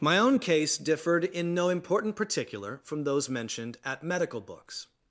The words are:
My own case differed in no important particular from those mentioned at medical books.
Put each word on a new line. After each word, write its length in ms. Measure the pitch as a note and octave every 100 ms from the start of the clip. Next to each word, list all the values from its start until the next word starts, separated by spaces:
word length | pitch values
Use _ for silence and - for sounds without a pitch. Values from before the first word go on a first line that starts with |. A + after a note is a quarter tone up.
My 140 | D3 F#3
own 220 | A#3+ C4+
case 400 | - D#3 D3+ -
differed 460 | D#3 D#3 E3+ E3+
in 280 | F#3 F3 E3+
no 160 | F3 F3+
important 460 | F3+ - G3+ G#3+
particular 680 | G#3 G#3 - A#2 G#2 G2+ C3+
from 200 | - D3+
those 260 | C#3+ C#3 C#3
mentioned 480 | B2+ A2+ - A#2 A#2
at 160 | C#3 C3+
medical 400 | D#3+ F3+ E3+ A#2+
books. 460 | F#2+ D#2+ - - - _ _